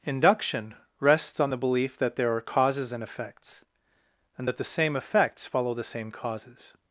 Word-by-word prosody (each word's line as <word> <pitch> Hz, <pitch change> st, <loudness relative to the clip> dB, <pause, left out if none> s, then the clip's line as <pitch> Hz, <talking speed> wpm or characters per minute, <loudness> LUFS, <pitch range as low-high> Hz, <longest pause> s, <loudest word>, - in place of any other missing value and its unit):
Induction 135 Hz, -, +2 dB, 0.3 s
rests 150 Hz, +3 st, +4 dB
on 140 Hz, -2 st, +2 dB
the 130 Hz, -, -3 dB
belief 130 Hz, +1 st, -1 dB
that 125 Hz, -3 st, -1 dB
there 120 Hz, -2 st, +1 dB
are 115 Hz, -, -1 dB
causes 130 Hz, +1 st, +1 dB
and 115 Hz, -2 st, -7 dB
effects, -, -, -12 dB, 0.7 s
and 125 Hz, 0 st, -8 dB
that 125 Hz, -, -2 dB
the -, -, -4 dB
same 160 Hz, -3 st, +1 dB
effects 200 Hz, +10 st, +1 dB
follow 125 Hz, -2 st, -1 dB
the 120 Hz, 0 st, -6 dB
same 110 Hz, -1 st, -5 dB
causes. 115 Hz, +1 st, -10 dB
130 Hz, 175 wpm, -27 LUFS, 120-140 Hz, 0.7 s, rests